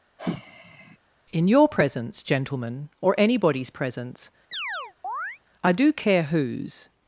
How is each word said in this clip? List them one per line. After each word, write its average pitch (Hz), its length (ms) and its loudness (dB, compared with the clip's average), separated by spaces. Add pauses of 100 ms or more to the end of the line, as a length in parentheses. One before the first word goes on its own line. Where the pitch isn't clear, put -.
(1300)
In 170 160 2
your 285 220 8
presence, 135 560 -2
gentlemen, 131 680 -2 (120)
or 185 160 4
anybody's 190 520 2
presence, - 640 -8 (1300)
I 180 100 4
do 262 180 4
care 190 320 0
whose." 139 640 -4 (180)